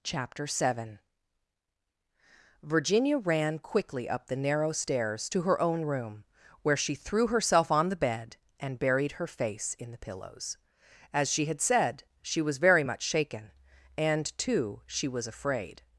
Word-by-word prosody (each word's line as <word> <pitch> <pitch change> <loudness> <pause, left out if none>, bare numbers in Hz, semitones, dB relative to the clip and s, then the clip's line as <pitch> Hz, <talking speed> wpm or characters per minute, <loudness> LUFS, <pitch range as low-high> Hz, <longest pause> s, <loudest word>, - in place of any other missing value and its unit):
Chapter 130 +3 -5
Seven 115 -6 -1 1.7
Virginia 205 - +3
ran 160 - 0
quickly 145 - -3
up 125 - -4
the 130 - -3
narrow 145 +3 +1
stairs 110 -8 -2
to 190 - 0
her 185 +1 +2
own 165 -1 +1
room, 120 -8 -5 0.4
where 145 -1 +4
she 150 +1 0
threw 210 - +1
herself 200 -8 +4
on 155 +3 +4
the 195 - -3
bed 115 -7 -2 0.2
and 135 -3 -7
buried 135 +2 +2
her 175 -1 -6
face 110 -8 -4
in 120 -1 -13
the 120 - -14
pillows. 95 -5 -9 0.6
As 145 -2 +2
she 150 -1 +2
had 160 -1 -4
said, 245 -2 +3 0.2
she 165 - -1
was 150 -3 -2
very 180 -4 +8
much 120 -7 -4
shaken. 120 - -1 0.5
And, 155 -1 0
too, 120 - -1
she 150 - -2
was 120 -3 -4
afraid. 120 -5 -5
145 Hz, 155 wpm, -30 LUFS, 120-165 Hz, 1.7 s, very